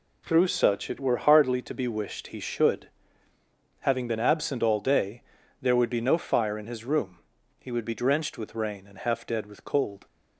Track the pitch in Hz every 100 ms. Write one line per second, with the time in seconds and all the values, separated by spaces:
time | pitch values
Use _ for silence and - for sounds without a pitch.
0 | _ _ - 165 180 - 110 98 - 123
1 | 135 123 - 156 131 127 - 123 127 110
2 | 101 - - 110 - - 151 98 - _
3 | _ _ _ _ _ _ _ _ - 127
4 | 123 110 123 156 - 127 113 107 117 139
5 | 98 120 _ _ _ _ 127 123 117 120
6 | 120 170 - 127 107 107 107 117 117 151
7 | 95 - _ _ _ _ 131 120 110 113
8 | 127 151 156 - 107 113 107 101 98 98
9 | 120 117 - 113 104 104 - 143 117 98
10 | - _ _